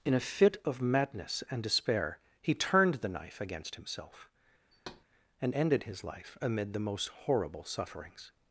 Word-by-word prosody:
In 140 - +2
a 130 - +5
fit 195 - +5
of 135 -5 -2
madness 135 +3 +1
and 125 -3 -3
despair 110 -1 +1 0.2
he 155 - +2
turned 190 -3 +6
the 110 -5 -4
knife 85 -1 -10
against 90 -6 -7
himself, - - -10 1.1
and 125 -1 0
ended 145 +1 +3
his 100 -4 -10
life - - -11
amid 105 -4 -2
the 105 - -2
most 100 -2 -2
horrible - - -1
sufferings. - - -8
125 Hz, 155 wpm, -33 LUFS, 105-140 Hz, 1.1 s, turned